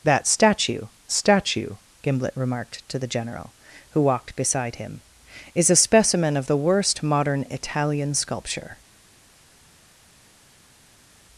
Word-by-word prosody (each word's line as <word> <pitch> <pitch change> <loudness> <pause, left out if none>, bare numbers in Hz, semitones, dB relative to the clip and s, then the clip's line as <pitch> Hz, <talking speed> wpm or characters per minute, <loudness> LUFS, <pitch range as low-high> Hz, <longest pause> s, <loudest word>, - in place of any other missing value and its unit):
"That - - +3
statue 190 - +3 0.2
statue," 185 - +1 0.3
Gimblet 130 -3 -3
remarked 125 -3 -7
to 135 - -6
the 130 - -6
General, 120 -1 -8 0.4
who 155 - +1
walked 130 -4 -1
beside 130 -2 -1
him, - - -14 0.5
"is 175 +1 +5
a 175 - +5
specimen 180 -7 +5
of 135 -2 -3
the 150 - +1
worst 180 +7 +1
modern 145 -2 0
Italian 145 +2 -4
sculpture. 140 - -4
140 Hz, 110 wpm, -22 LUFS, 130-155 Hz, 0.5 s, is